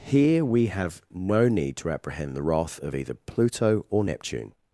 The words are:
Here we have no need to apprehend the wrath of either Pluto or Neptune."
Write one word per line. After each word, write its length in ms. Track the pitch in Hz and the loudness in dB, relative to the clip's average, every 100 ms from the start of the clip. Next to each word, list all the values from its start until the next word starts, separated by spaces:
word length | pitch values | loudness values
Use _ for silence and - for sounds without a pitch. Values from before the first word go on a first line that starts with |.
Here 400 | - 139 147 165 | 2 4 4 2
we 240 | 143 117 113 | 2 2 2
have 340 | 98 92 - _ | 0 -4 -6 _
no 360 | 92 92 107 120 | -6 2 4 4
need 300 | 104 69 67 | 2 -2 -4
to 120 | 85 | -6
apprehend 460 | 78 73 67 73 67 | -6 -8 -8 -6 -2
the 60 | |
wrath 380 | 76 80 80 - | 0 0 0 -6
of 160 | 71 | -6
either 220 | 69 65 | -6 -6
Pluto 720 | 57 - - 117 - 110 107 - | -10 -8 0 0 2 2 2 0
or 160 | 104 | -2
Neptune." 520 | 101 73 - 60 52 _ _ | -2 -4 -8 -8 -10 _ _